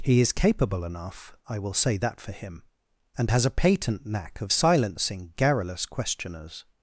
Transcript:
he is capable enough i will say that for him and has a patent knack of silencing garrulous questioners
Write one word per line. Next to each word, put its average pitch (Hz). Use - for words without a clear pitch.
he 123
is 123
capable 101
enough 87
i 110
will 98
say 110
that 113
for -
him 95
and 120
has 120
a 131
patent 170
knack 104
of 98
silencing 101
garrulous 110
questioners -